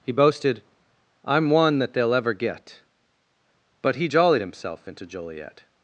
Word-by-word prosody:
He 130 - -5
boasted: 140 -3 +2 0.6
"I'm 150 +2 +1
one 155 -2 +4
that 125 - -3
they'll 120 -1 0
ever 120 -2 0
get." 95 - -8 1.0
But 135 -2 0
he 170 +5 -2
jollied 165 +2 +3
himself 95 -3 -11
into - - -15
Joliet. 80 -2 -14
135 Hz, 145 wpm, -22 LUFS, 120-150 Hz, 1.0 s, one